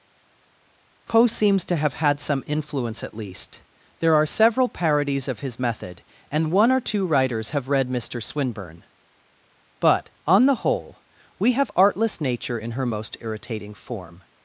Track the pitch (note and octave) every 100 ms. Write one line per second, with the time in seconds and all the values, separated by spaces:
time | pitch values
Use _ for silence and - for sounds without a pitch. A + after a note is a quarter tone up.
0 | _ _ _ _ _ _ _ _ _ _
1 | - A3+ A#3+ - G#3 G3 - E3 D3 -
2 | D3+ C#3+ - C#3 - D3 - C#3+ A#2+ G#2+
3 | - A2 G#2 F2 - - _ _ _ _
4 | E3 D#3 D3+ - A3 A3+ B3 - E3+ D3
5 | C#3+ C#3 C3+ A#2+ C#3 A#2 B2+ A2+ G2 F2+
6 | _ _ _ D3+ D#3 F#3 A#3 C4 B3 G#3
7 | F#3 C#3+ C3 A#2 A2 D3+ B2+ C#3 B2+ B2+
8 | - A#2+ - D3+ C3 G#2+ F2 E2 _ _
9 | _ _ _ _ _ _ _ _ E3 G#2+
10 | - _ - G3 C4 B3+ D#3 G#2 D#2 -
11 | _ _ _ _ A3+ A#3+ C#4 - G3 -
12 | A3 - C#3 B2 - A#2 A#2 A#2 B2+ G#2+
13 | A2 - A#2 G#2+ - A2 G2+ G#2 - A2
14 | E2+ E2+ _ _